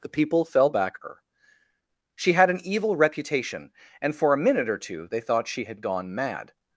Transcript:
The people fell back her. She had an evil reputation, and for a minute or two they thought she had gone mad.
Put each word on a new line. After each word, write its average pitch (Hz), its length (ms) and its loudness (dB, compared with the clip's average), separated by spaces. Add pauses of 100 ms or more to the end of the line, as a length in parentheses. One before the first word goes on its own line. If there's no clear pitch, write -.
The - 80 -12
people 156 360 0
fell 135 240 4
back 98 340 -2
her. - 220 -16 (920)
She - 180 0
had 185 160 6
an 180 140 -4
evil 202 340 -2
reputation, 143 760 -2 (300)
and 147 140 -2
for 147 180 4
a 139 100 2
minute 156 260 2
or 104 80 -2
two 87 300 -10
they 113 140 -4
thought 117 260 0
she 120 180 -6
had 107 160 -14
gone 92 340 -4
mad. 110 400 -6 (240)